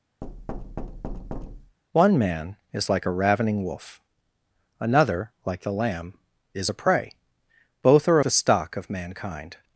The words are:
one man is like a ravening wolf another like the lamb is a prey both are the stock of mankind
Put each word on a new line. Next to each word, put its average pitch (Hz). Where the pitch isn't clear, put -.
one 180
man 90
is -
like 95
a 98
ravening 101
wolf -
another 113
like 92
the 101
lamb 98
is 95
a 104
prey -
both 143
are 165
the 139
stock 98
of 92
mankind 87